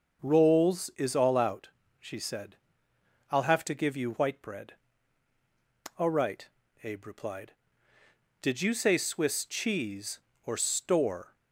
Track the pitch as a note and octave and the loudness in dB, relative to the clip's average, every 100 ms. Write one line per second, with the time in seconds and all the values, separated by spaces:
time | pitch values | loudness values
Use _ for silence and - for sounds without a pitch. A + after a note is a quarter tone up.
0 | _ _ C3+ D#3 D#3+ D#3+ E3+ F3+ - - | _ _ 2 6 8 6 4 0 -10 -4
1 | C3 C#3+ C3 B2+ A2+ F#2+ - _ _ _ | -2 2 4 4 2 -2 -16 _ _ _
2 | - A2 - A2+ G2 _ _ _ _ _ | -14 -10 -8 -8 -12 _ _ _ _ _
3 | _ _ _ C#3+ C3 D#3+ - C#3+ D3+ C3+ | _ _ _ 0 4 2 2 -2 -2 -2
4 | B2 A2 C#3 C#3 - G2+ A2 - _ _ | -6 0 -2 -2 -12 -12 -14 -20 _ _
5 | _ _ _ _ _ _ _ _ - - | _ _ _ _ _ _ _ _ -20 -4
6 | E3+ D#3 A#2 - - _ _ _ A#2 G2+ | 0 0 -2 -4 -16 _ _ _ -12 -10
7 | G#2 G2 A2 G2 A2 _ _ _ _ _ | -12 -10 -10 -10 -14 _ _ _ _ _
8 | _ _ _ _ C3+ B2+ F#3+ A#3 A3 E3+ | _ _ _ _ -2 0 -2 0 2 2
9 | - - D3+ - - - A3+ G3 G#2+ G2 | 0 -2 -2 -2 -6 -4 -2 -2 -4 -8
10 | G2+ - _ _ - A2+ - - - F3 | -12 -14 _ _ -8 -4 -2 -4 0 2
11 | A#2+ F2+ - _ _ | 2 -4 -12 _ _